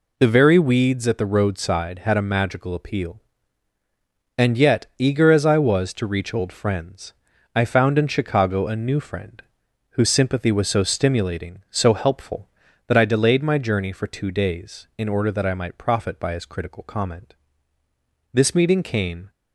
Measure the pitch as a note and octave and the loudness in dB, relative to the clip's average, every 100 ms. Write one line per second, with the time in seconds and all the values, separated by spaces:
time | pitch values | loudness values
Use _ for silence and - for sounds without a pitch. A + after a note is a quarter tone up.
0 | _ _ A#2+ A#2+ D3 F3+ C#3+ B2 B2+ B2+ | _ _ 4 6 6 6 4 2 2 0
1 | A#2 A2 G#2 G#2 G2+ G2 - E2+ E2+ F#2 | -2 -2 0 2 2 -2 -4 -4 -4 -6
2 | A2 G#2 G2+ G2 G2 - F#2 F2 - G2+ | 0 0 0 -2 -2 -6 -8 -10 -6 -8
3 | E2+ - _ _ _ _ _ _ _ _ | -8 -12 _ _ _ _ _ _ _ _
4 | _ _ _ - B2 A#2 D3 A2+ - _ | _ _ _ 0 0 4 2 2 -4 _
5 | C3 C#3+ D#3+ D#3 D3+ D#3 C3+ F#2+ F2+ - | -2 4 4 6 4 2 2 0 -2 -6
6 | G#2+ G2 F#2 A#2 F#2 - G#2 F#2 E2+ G2 | -4 -4 -4 -6 -6 -6 -4 -4 -8 -18
7 | - _ _ _ _ A#2 A#2 C3 C3 C#3+ | -20 _ _ _ _ -2 2 2 4 2
8 | D3+ - B2+ G#2+ F#2+ F#2+ G2 A2 A#2 D3 | 0 -2 0 0 2 0 -2 -4 -2 -4
9 | - F#2 G2+ - _ _ _ _ _ - | -4 -14 -14 -20 _ _ _ _ _ -2
10 | A#2 - C3 C3 A2+ G2+ G2 G#2 G2 - | 0 2 0 0 0 0 0 0 0 0
11 | C#3 B2+ F#2 E2+ F2 F2+ _ - B2 G#2 | 0 0 -2 -6 -10 -18 _ 0 2 2
12 | - - - - - _ _ _ _ A#2 | 0 -2 -10 -14 -14 _ _ _ _ 2
13 | A2 A2 A2+ C3 D3+ D3+ A2+ G2+ F#2+ F#2+ | 2 2 2 2 0 -2 -2 -2 -4 -8
14 | G#2 - G2+ F#2+ G2 E2+ F#2+ - - - | -10 -6 -6 -2 -2 -4 -12 -20 -20 -8
15 | G#2+ G2+ G#2+ G2+ G2 F#2 F2 - - A#2 | -4 -2 -2 -2 -4 -4 -8 -8 -2 -2
16 | - - F2+ F2 - - - - - G#2+ | -4 -8 -8 -8 -10 -10 -10 -14 -10 -8
17 | F#2+ E2+ - _ _ _ _ _ _ _ | -6 -8 -18 _ _ _ _ _ _ _
18 | _ _ _ B2 C3+ F3 E3+ F#3+ - A2+ | _ _ _ 0 2 2 2 0 0 -4
19 | F#2 E2+ G2 _ _ | -4 -8 -16 _ _